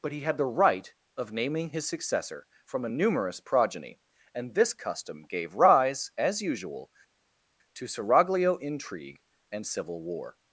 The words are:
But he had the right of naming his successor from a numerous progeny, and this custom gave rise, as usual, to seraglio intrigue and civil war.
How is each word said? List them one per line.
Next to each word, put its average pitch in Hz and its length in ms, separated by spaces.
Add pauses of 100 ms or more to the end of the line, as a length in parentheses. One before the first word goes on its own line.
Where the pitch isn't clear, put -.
But 143 100
he 147 100
had 147 160
the 147 80
right 123 480 (220)
of 113 160
naming 147 380
his 156 180
successor - 600 (180)
from 127 200
a 113 40
numerous 123 540
progeny, 95 600 (340)
and 123 200
this 214 200
custom 78 540
gave 85 260
rise, 139 640
as 196 240
usual, 90 480 (840)
to 127 120
seraglio 180 720
intrigue 90 600 (320)
and 107 160
civil 85 340
war. 80 380 (140)